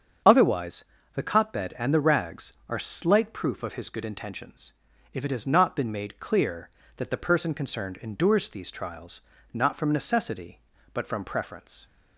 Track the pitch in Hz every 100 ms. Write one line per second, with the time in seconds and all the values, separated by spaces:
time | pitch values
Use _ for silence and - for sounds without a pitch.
0 | _ _ 190 240 165 90 87 - - _
1 | _ - - 214 214 107 92 - 123 156
2 | 143 143 87 101 - - - 113 - -
3 | 165 208 220 - 151 101 110 - 107 113
4 | 107 104 107 - - - - _ _ _
5 | _ 143 135 127 135 160 185 - 120 107
6 | 101 - - 214 113 85 - _ - -
7 | 127 131 - 175 165 156 139 - 95 92
8 | 113 104 180 214 - 101 87 - 90 82
9 | 85 - _ _ _ 113 135 - 151 147
10 | - 233 - 92 87 - _ _ _ -
11 | - 110 98 123 - 87 - - - _
12 | _